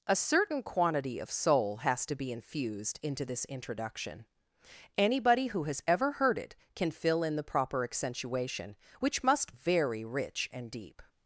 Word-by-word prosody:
A 195 - +5
certain 305 - +3
quantity 150 - +1
of - - -8
soul 105 0 +3
has 125 +2 +1
to 150 - -3
be 135 -2 -5
infused 115 -3 -5
into 145 -2 -3
this 125 -2 -3
introduction. 115 -3 -7 0.7
Anybody 245 +4 +5
who 195 -9 -2
has 145 -2 -4
ever 265 +12 +4
heard 265 -4 +3
it - - -11 0.2
can 175 -4 0
fill 165 +1 +1
in 155 -1 -1
the 150 - -2
proper 130 -2 0
accentuation, 125 -3 -4 0.3
which 275 +1 +1
must 270 - +3
very 135 -4 +1
rich 130 +4 -3
and 125 -2 -10
deep. 110 -5 -12
140 Hz, 160 wpm, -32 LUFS, 120-190 Hz, 0.7 s, A